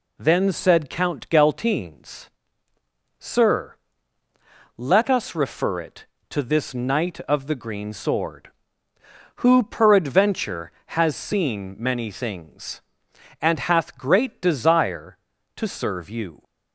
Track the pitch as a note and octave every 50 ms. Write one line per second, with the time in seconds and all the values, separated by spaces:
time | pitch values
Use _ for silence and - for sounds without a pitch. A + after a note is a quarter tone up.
0 | _ _ _ _ G#2+ C#3+ E3+ F#3 G3 G3 - - - F#3 F3 E3 D3+ - - -
1 | F3+ F3+ E3 A#2+ - _ - D#3 D3+ D3+ C#3 - - A#3 G#3+ C3 F#2 E2+ D2+ -
2 | - - - - - _ _ _ _ _ _ _ _ _ _ _ _ _ _ _
3 | _ _ _ _ - - - B3 A#3 G#3+ D#3 F#2 D2 C#3 - _ _ _ _ _
4 | _ _ _ _ _ _ _ _ _ _ _ - - _ _ - B2 C3+ E3+ G#3+
5 | A#3 - C4 B3 - - - E3 C#3 - - - C#3 G#2+ F#2 F2 E2 - _ -
6 | - _ _ _ _ _ - D3+ C3 A#2 D3+ D#3 - - - B2 A#2+ C3 C3+ D3+
7 | E3+ F3+ - - - - D3 C#3+ C3+ C#3 D3+ B2 - A2+ G#2+ G2+ G#2 G#2 G#2+ -
8 | - D3+ C3 G#2+ F#2+ D#2+ D2+ C#2+ _ - _ _ _ _ _ _ _ _ _ _
9 | _ - - - - _ _ - - B3 B3+ B3+ A3+ - - - A3+ G#3+ G#3 G3
10 | D#3+ C#3+ B2 F#3 G3+ G#3 G3 - - - F2+ E2+ E2+ - _ _ _ _ - E3
11 | E3 D#3+ - - - - G#3 G3+ F3+ C3 A2 G2+ G2 F#2+ G2 - A2+ B2+ B2+ A#2+
12 | A#2 G#2+ F#2+ - B2+ A2+ G2+ F2 D#2+ D2+ C2 - - - - - _ _ _ _
13 | _ _ _ _ - - - _ - D#3+ E3 D#3 - - F3 E3 D#3+ - - -
14 | - C3 E3+ G#3+ C4+ A#3 _ _ - F3+ D#3 B2+ A2 D3 E3 E3+ C3+ G2 F2 D#2
15 | D#2 F2+ - _ _ _ _ _ _ _ _ - A3+ G3+ - - - G#2+ F#2+ F2+
16 | D#2+ E2+ A2 A#2 G#2+ F2 D2+ - _ _ _ _ _ _